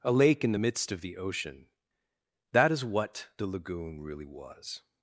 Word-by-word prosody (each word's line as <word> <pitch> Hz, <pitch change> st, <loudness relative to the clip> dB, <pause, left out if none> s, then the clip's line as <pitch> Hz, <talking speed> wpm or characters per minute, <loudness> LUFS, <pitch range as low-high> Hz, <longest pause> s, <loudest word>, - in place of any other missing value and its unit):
A 125 Hz, -, +2 dB
lake 140 Hz, +3 st, +6 dB
in 120 Hz, -, +3 dB
the 105 Hz, -, 0 dB
midst 115 Hz, 0 st, 0 dB
of 95 Hz, -, -7 dB
the 90 Hz, 0 st, -10 dB
ocean, 95 Hz, 0 st, -6 dB, 0.9 s
that 155 Hz, -, +7 dB
is 150 Hz, -5 st, -1 dB
what 105 Hz, -1 st, -4 dB
the 105 Hz, -, -4 dB
lagoon 85 Hz, -4 st, -8 dB
really 75 Hz, 0 st, -11 dB
was. 70 Hz, -, -13 dB
100 Hz, 180 wpm, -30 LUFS, 85-125 Hz, 0.9 s, that